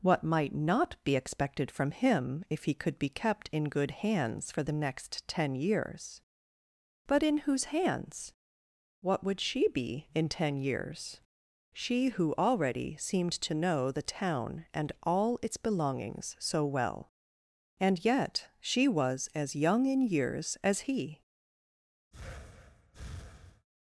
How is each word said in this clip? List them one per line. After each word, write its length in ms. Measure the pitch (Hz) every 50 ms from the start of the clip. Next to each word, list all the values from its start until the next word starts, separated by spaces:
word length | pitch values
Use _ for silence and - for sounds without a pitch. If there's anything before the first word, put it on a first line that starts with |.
What 220 | - 185 180 - -
might 320 | 156 160 160 147 - -
not 400 | 143 151 160 185 262 349 - - _ _
be 120 | 143 139
expected 540 | 131 - - - - 143 139 - - 139 -
from 220 | - - 143 143
him 520 | - - 254 269 226 147 127 131 131 156 190 _
if 140 | 156 - -
he 100 | - 147
could 240 | _ - - 135
be 120 | - - 139
kept 400 | _ - - 226 208 - - -
in 140 | - 156 151
good 260 | 147 - 143 143 139
hands 600 | 139 - - 208 220 180 131 113 110 - - -
for 140 | - - 147
the 80 | 147
next 560 | 151 151 151 139 - - - - - - _
ten 280 | - - - 156 135 131
years! 680 | 127 147 196 214 165 - - - - - - - - _ _ _ _ _ _ _ _ _ _ _ _ _ _ _ _ _
But 160 | - 277 285
in 180 | 311 302 294 302
whose 260 | - 294 277 269 -
hands? 680 | - 294 320 370 220 143 - - - - - - - _ _ _ _ _ _ _ _ _ _ _ _ _ _
What 220 | - 180 185 - -
would 180 | 196 196 190
she 260 | - - - 247 311
be 400 | 427 - 143 123 - 117 143 - _ -
in 140 | 160 160 156
ten 280 | - - 170 147 143
years, 640 | 139 135 139 123 - 50 - - - - - - - _ _ _ _ _ _ _ _ _ _ _
she 360 | - - - 240 247 262 262
who 240 | 220 - 175 156 -
already 580 | - 175 233 262 202 151 127 117 123 123 131 151
seemed 360 | - - - - 185 175 175 -
to 200 | - - - 160
know 380 | 156 165 185 165 139 127 131
the 100 | 139 156
town 640 | 143 - - - 202 175 160 127 113 - - 160 165 _ -
and 180 | 156 151 143 - _ -
all 340 | 170 175 190 208 233 247 -
its 160 | - 226 -
belongings 760 | - - 226 208 175 151 139 131 123 - 101 - - - - - _
so 260 | - - - 156 147
well? 440 | 143 139 135 120 90 53 - - _ _ _ _ _ _ _ _ _ _ _ _ _ _
And 260 | _ 190 190 190 170 -
yet 440 | 220 254 269 180 - _ - - - _ _
she 280 | - - - 247 269
was 420 | 285 208 156 131 127 131 131 - - _
as 200 | 156 147 135 -
young 300 | 147 147 165 196 240 262
in 140 | 269 269 269
years 580 | 262 226 175 147 123 123 120 139 160 - - - -
as 180 | 196 202 -
he. 400 | - - 269 247 127 139 151 _ _ _ _ _ _ _ _ _ _ _ _ _ _ _ _ _ _ _ - - - - - - - - - - - - - - _ _ _ - - - - - - - - - - - - _ _ _ _ _